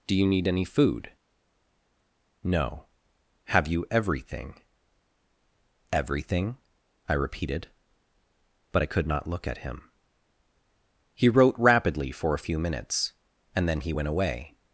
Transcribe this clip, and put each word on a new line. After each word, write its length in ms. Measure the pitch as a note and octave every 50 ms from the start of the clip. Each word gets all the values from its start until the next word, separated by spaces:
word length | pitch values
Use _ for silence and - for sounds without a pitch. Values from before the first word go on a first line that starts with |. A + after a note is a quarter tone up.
| _
"Do 80 | - G2
you 120 | F#2+ G2
need 200 | F#2+ G2 F#2 F2
any 180 | F#2+ F#2 F#2 F#2
food?" 460 | - - - D3 G#2 B1 A1+ - - _ _ _ _ _ _ _ _ _ _ _ _ _ _ _ _ _ _ _ _ _ _ _ _ _ _ -
"No" 420 | F2+ F2+ E2 C#2+ A#1 - - - _ _ _ _ _ _ _ _ _ _ _ _
"Have 220 | - - F#2 D#2
you 180 | D2+ E2+ E2+ - -
everything?" 640 | A2+ A#2 G#2+ F#2+ D#2 C2 - - - A#1+ A#1+ B1 - - _ _ _ _ _ _ _ _ _ _ _ _ _ _ _ _ _ _ _ _ _ _ _ _ _ _
"Everything," 680 | - D2+ C#2 - C#2+ D2 - - F#2+ F2+ F#2+ A2 B2+ _ _ _ _ _ _ _ _ _ _
I 60 | - D#2
repeated, 540 | C#2+ C#2 C2+ - - - C2+ C#2 E2 - - _ _ _ _ _ _ _ _ _ _ _ _ _ _ _ _ _ _ _ _
but 120 | - F#2
I 60 | D#2+
could 200 | - - F#2 D2+
not 220 | D#2 D2+ C#2+ - E2
look 180 | F2 E2+ -
at 120 | D2 A#1+ -
him. 320 | - C2 B1 - - _ _ _ _ _ _ _ _ _ _ _ _ _ _ _ _ _ _ _ _ _ _ _ _ _ _
He 140 | - C3 A#2+
wrote 260 | A2 C3 C3 C3 -
rapidly 540 | - A#2 A#2+ A#2+ A#2 - F2+ D2+ D2+ C#2 C2
for 240 | C2+ - - D#2+ D2
a 40 | -
few 200 | - - E2 D#2
minutes 540 | E2 E2+ D2+ A#1+ - _ - - - - _ _ _ _ _ _ _ _ _
and 120 | F#2+ F2+
then 140 | E2 D#2+ D2+
he 120 | C2 E2
went 180 | D#2 D2+ D2 D2
away. 480 | D2+ F2 F#2+ D#2+ B1 A#1+ B1+ - _ _ _ _